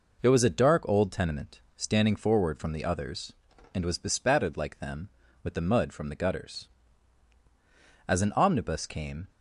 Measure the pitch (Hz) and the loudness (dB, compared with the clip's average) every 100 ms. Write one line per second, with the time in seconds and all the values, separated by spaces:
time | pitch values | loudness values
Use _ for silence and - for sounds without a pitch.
0 | _ _ 120 131 117 78 131 165 - 101 | _ _ 4 4 4 4 4 4 2 2
1 | 101 - 87 71 - - _ _ - 107 | 2 0 -2 -2 -8 -16 _ _ -2 2
2 | 107 101 107 110 85 73 82 78 - - | 2 2 2 2 2 -2 -6 -4 -4 -4
3 | 67 - - _ _ - - 98 87 87 | -6 -10 -12 _ _ -20 -8 -4 -4 -4
4 | - - 123 143 92 73 73 - 71 71 | -4 -2 2 2 0 -4 -8 -6 -10 -10
5 | 95 _ _ _ - - 85 117 73 - | -12 _ _ _ -8 -4 0 0 0 -6
6 | 73 73 92 - - - - _ _ _ | -10 -4 -4 -4 -10 -18 -18 _ _ _
7 | _ _ _ _ _ _ _ _ _ _ | _ _ _ _ _ _ _ _ _ _
8 | - 92 104 123 190 143 82 78 - 80 | -2 0 2 2 2 2 -2 -4 -6 -8
9 | 73 73 98 _ | -8 -8 -12 _